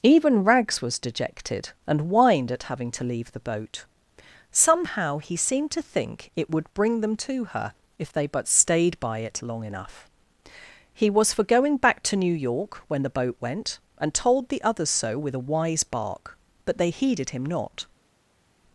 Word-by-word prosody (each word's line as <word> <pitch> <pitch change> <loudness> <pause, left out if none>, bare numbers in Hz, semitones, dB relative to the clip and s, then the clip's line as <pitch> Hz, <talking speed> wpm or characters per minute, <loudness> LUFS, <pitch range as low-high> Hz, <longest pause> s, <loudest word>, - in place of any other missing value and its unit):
Even 285 -4 +7
Rags 230 +2 +4
was 120 -1 -2
dejected, 120 -3 -6 0.2
and 150 +2 -1
whined 205 - +5
at 125 - -5
having 120 -2 -7
to 125 - -6
leave 120 -1 -6
the - - -12
boat. 110 -2 -8 0.7
Somehow 320 - +4
he 155 +3 -8
seemed 270 - +1
to 330 - -2
think - - -6
it - - -3
would 160 0 -3
bring 220 +3 +1
them 215 0 -1
to 260 0 -4
her 190 - -7 0.3
if 160 -3 -8
they 150 -2 -1
but 145 - -5
stayed 170 0 +5
by 115 -3 -5
it 110 0 -7
long 115 -1 -8
enough. 100 -3 -13 0.8
He 215 -1 +1
was 215 +1 +5
for 220 - +1
going 255 +7 +4
back 250 -2 +4
to - - +1
New 180 -3 +1
York 135 +4 -4
when 145 -3 -2
the 135 - -3
boat 125 -2 -3
went, 175 - -5 0.2
and 150 0 -3
told 250 +1 +3
the 285 - -4
others 190 -9 0
so 115 +4 +1
with 145 -2 -5
a 130 -1 -6
wise 160 +1 0
bark, - - -8 0.3
but - - -3
they 175 -1 +2
heeded 250 - -1
him 130 -1 -7
not. 165 +3 -6
165 Hz, 180 wpm, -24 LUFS, -, 0.8 s, Even